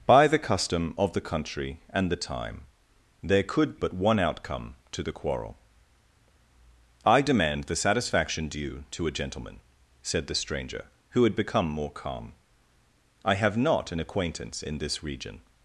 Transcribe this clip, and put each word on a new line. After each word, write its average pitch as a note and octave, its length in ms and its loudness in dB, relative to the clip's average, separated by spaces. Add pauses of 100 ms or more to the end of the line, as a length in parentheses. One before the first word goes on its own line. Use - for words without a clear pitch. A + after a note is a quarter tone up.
By C#3 220 10
the D3 120 4
custom E2+ 580 0
of G2 160 2
the G2+ 80 0
country C#2+ 580 -6 (100)
and F#2+ 220 0
the F2 40 2
time A1+ 500 -8 (580)
there G2 200 4
could C#3+ 340 0
but E2+ 180 -2
one G2 260 2
outcome C2 580 -2 (160)
to - 100 -6
the C2+ 100 -4
quarrel. A#1+ 460 -4 (1500)
"I A#2 160 8
demand E2+ 440 2
the E2+ 120 -4
satisfaction F2 720 0
due D2 440 -8
to E2+ 140 -4
a D2+ 60 0
gentleman," C2 480 -8 (420)
said D#2 240 -2
the D2+ 80 -6
stranger, C2+ 520 -6 (240)
who A#2+ 140 4
had G#2 120 4
become G2+ 320 0
more D2 240 -4
calm. A#1+ 400 -10 (920)
"I G2 100 4
have G2+ 220 2
not B2 360 2
an E2 80 -4
acquaintance D#2+ 600 -4
in D2 160 -6
this D2 240 -4
region. C2 400 -10 (220)